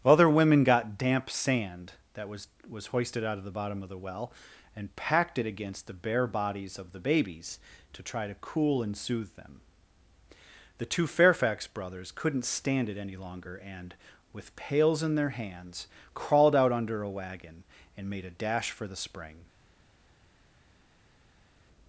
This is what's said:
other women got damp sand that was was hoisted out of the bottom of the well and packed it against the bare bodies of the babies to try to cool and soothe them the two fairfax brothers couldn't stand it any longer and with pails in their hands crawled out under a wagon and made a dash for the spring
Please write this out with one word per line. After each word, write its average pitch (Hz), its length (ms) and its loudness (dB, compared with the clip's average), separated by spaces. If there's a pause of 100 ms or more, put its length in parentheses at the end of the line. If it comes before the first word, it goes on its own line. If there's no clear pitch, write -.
other 156 260 10
women 151 340 8
got 117 340 4
damp 131 320 0
sand 92 640 -4 (200)
that 104 160 -10
was 104 180 -12 (220)
was 110 180 -12
hoisted 120 360 -2
out 110 140 -2
of 98 60 -10
the 98 80 -10
bottom 101 320 -6
of 95 60 -12
the 95 80 -12
well 95 340 -10 (440)
and 101 200 -10
packed - 420 0
it 120 80 -2
against 101 420 -8
the 98 60 -12
bare 113 340 -2
bodies 101 520 -6
of 87 140 -14
the 95 60 -14
babies 98 600 -2 (340)
to - 100 -18
try 110 240 -6
to 101 80 -10
cool 147 460 0
and 104 140 -4
soothe 113 400 -6
them - 260 -20 (1160)
the - 80 -6
two 170 220 0
fairfax 151 600 4
brothers 92 460 -10
couldn't 139 320 -2
stand 135 420 -2
it 101 100 -6
any 98 200 -10
longer 90 440 -12
and 90 340 -14 (360)
with - 240 -14
pails 156 480 2
in 156 120 0
their 147 160 0
hands 90 560 -12 (260)
crawled 147 420 6
out 131 160 6
under 113 300 -2
a 104 80 -6
wagon 92 540 -10 (340)
and 98 120 -8
made 98 160 -6
a 90 60 -12
dash 110 400 -2
for - 160 -8
the 92 80 -12
spring 82 460 -12 (2500)